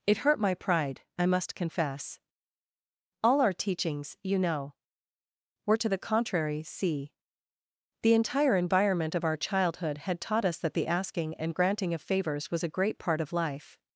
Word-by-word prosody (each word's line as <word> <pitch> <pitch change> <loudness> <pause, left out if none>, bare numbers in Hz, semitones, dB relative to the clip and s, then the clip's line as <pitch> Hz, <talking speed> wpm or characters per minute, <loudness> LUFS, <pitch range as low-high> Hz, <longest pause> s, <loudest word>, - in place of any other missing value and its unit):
It 210 0 +5
hurt 295 +6 +3
my 200 -3 +2
pride, 165 -7 -1 0.2
I 175 - +2
must 180 0 +1
confess. 160 -5 -3 1.0
All 250 +5 +6
our 215 -8 +4
teachings, 165 -6 -3
you 195 0 +1
know, 150 -6 -1 0.9
were 215 +1 +5
to 225 0 0
the 195 - +1
contrary; 175 -9 0
see 155 -4 -3 0.9
the 225 0 +6
entire 265 +3 +3
environment 180 -2 +2
of 175 - -1
our 160 -1 +1
childhood 170 -4 -1
had 180 +2 -3
taught 220 +4 0
us 180 -4 +1
that 165 - -3
the - - 0
asking 170 -3 -2
and 165 +1 -3
granting 185 +1 +1
of 165 - -4
favors 155 -7 -2
was 170 0 -2
a - - +1
great 190 +6 -1
part 165 -2 0
of 155 - -5
life. 160 -4 -3
175 Hz, 170 wpm, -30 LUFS, 160-195 Hz, 1.0 s, All